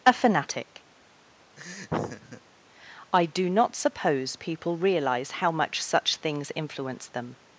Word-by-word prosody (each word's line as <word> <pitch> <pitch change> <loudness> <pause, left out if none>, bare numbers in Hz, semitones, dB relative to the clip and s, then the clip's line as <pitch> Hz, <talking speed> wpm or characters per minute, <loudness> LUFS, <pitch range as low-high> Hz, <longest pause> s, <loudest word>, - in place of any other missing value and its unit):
A 255 - +10
"FANATIC." 250 -2 +1 2.3
I 175 -2 +6
DO 180 +3 -1
not 230 +6 +4
suppose 135 - 0
people 170 0 -4
realize 140 -9 +1
how 175 -2 +2
much 160 -2 0
such - - +3
things 145 -2 -4
influence 140 -4 -6
them. 125 0 -9
160 Hz, 110 wpm, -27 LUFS, 140-185 Hz, 2.3 s, A